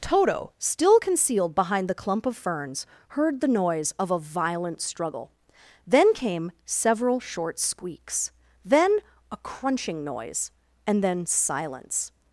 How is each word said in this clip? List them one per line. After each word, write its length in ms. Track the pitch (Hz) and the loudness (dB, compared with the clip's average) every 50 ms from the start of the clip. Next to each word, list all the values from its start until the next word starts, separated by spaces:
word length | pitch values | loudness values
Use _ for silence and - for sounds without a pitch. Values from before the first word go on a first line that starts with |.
Toto, 500 | - - 359 392 381 226 - - - - _ | -2 2 2 4 4 4 2 -2 -6 -10 _
still 420 | _ - - - - 311 381 440 | _ -6 -4 -2 2 6 6 6
concealed 580 | 453 - 392 370 320 - - 247 196 180 170 151 | 6 6 2 0 2 2 2 2 0 0 2 2
behind 340 | 190 185 170 202 196 190 180 | 0 2 2 0 0 0 -2
the 120 | 185 - | -4 -4
clump 240 | - 202 190 220 - | -2 -2 -2 0 -2
of 120 | 262 233 | -4 -6
ferns, 500 | - - 185 170 151 143 135 135 - - _ - - _ _ | -4 -4 -4 -4 -4 -6 -8 -8 -12 -12 _ -20 -20 _ _
heard 320 | - 285 302 320 285 254 | -2 0 0 0 2 0
the 80 | 302 277 | 2 2
noise 420 | 240 208 185 175 165 160 151 - - - | 4 4 2 2 0 0 -2 -4 -4 -4
of 120 | 190 175 | -2 0
a 80 | 180 170 | 0 -2
violent 640 | 156 151 156 180 165 170 175 170 175 175 165 - | -2 -6 -4 -2 -2 0 -2 -2 -4 -6 -6 -6
struggle; 500 | - - - - 170 160 - 120 120 - _ _ _ _ _ - - - - _ _ | -8 -10 -6 -6 -6 -6 -6 -8 -12 -14 _ _ _ _ _ -20 -20 -20 -20 _ _
then 260 | 175 202 277 370 427 | 4 6 8 8 6
came 400 | 440 - 254 214 175 165 165 175 - _ _ | 6 4 0 -2 -2 -2 -4 -6 -8 _ _
several 540 | - - - - 226 226 214 240 247 247 254 | -6 -6 0 2 2 2 2 2 0 0 0
short 400 | - - - 180 165 165 156 - | -4 -8 -6 -4 -4 -4 -4 -4
squeaks; 720 | - - - - - 180 151 - _ - - - - - _ _ _ _ _ _ _ | -4 -4 -4 -6 -10 -10 -10 -12 _ -8 -6 -6 -6 -6 _ _ _ _ _ _ _
then 340 | 185 254 302 349 381 415 415 - _ _ _ _ _ | 2 4 4 6 4 2 0 0 _ _ _ _ _
a 60 | 208 | -14
crunching 680 | - - - - - - 269 262 247 - - 165 156 147 | -14 -12 -14 -12 -4 -2 -2 -2 -2 -4 -6 -6 -6 -6
noise; 460 | 147 127 113 117 - 80 - - - _ _ _ _ _ _ _ | -6 -8 -8 -10 -8 -8 -8 -8 -8 _ _ _ _ _ _ _
and 160 | - 208 208 | 0 2 2
then 240 | 196 185 180 180 175 | 2 2 0 -2 -2
silence. 840 | - - - - - 147 139 160 151 131 127 - _ - - - - _ _ _ _ | -2 -2 -2 -2 -2 -2 -4 -4 -6 -10 -12 -12 _ -6 -6 -6 -8 _ _ _ _